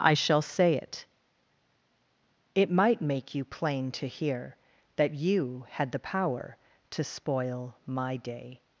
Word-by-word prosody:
I 155 -1 +8
shall 150 0 +5
say 175 +2 +4
it. - - -5 1.5
It 195 -1 +5
might 200 +5 +6
make 140 -3 -2
you 140 -1 -2
plain 135 -4 -2
to 135 - -4
hear 130 -2 -4 0.4
that 150 -1 +3
you 145 -6 0
had 145 -4 -2
the - - -2
power 180 -10 -2 0.3
to - - -2
spoil 125 -2 -3
my 130 0 -3
day." 120 +1 -11
140 Hz, 135 wpm, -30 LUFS, 125-160 Hz, 1.5 s, I